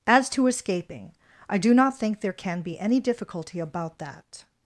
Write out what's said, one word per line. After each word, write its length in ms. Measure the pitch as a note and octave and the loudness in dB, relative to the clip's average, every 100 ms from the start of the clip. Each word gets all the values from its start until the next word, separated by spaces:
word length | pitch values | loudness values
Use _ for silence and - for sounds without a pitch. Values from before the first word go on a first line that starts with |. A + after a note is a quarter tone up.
| - | 6
As 220 | B3 C4 | 4 4
to 160 | - B3+ | 0 0
escaping, 640 | B3 - F3+ - C3+ G2+ _ _ _ - | 0 -4 -4 -6 -16 -18 _ _ _ -4
I 100 | G3 | 0
do 160 | G#3+ | 6
not 240 | B3 C4+ C4 | 6 4 0
think 240 | G#3+ G#3 | -6 -4
there 120 | G3+ | -6
can 280 | - F#3+ F3 | -6 -8 -6
be 180 | E3+ E3 | -8 -6
any 200 | G3+ B3+ | 0 0
difficulty 600 | B3 A#3 G3 F3 D#3+ F3+ | 0 -4 -6 -10 -10 -8
about 400 | D#3+ F3 E3 _ | -8 -6 -8 _
that. 460 | D3 C3 _ - _ _ | -16 -16 _ -20 _ _